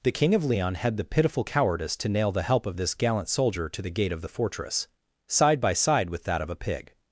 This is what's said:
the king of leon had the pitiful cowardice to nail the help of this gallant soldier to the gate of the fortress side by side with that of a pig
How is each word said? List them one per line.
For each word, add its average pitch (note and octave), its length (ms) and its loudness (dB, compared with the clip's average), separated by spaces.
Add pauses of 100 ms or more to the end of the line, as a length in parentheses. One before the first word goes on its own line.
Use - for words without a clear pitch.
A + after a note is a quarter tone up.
the B2+ 80 4
king D#3+ 220 2
of G3+ 100 2
leon F#2+ 320 2
had A2+ 220 -2
the G#2 60 -4
pitiful D#3 420 0
cowardice F2 540 0
to - 100 -4
nail G#2 240 2
the F#2 120 0
help B2+ 220 2
of F2+ 120 -4
this F2+ 180 -2
gallant A2 340 -2
soldier F#2+ 400 0
to - 140 -8
the F2+ 80 -6
gate F#2 220 0
of E2 100 -6
the E2+ 60 -10
fortress - 580 -4 (400)
side D3+ 340 4
by G2+ 140 2
side B2+ 340 2
with E2+ 160 -6
that E2+ 160 -2
of D#2 100 -6
a E2+ 60 -6
pig - 380 -6 (180)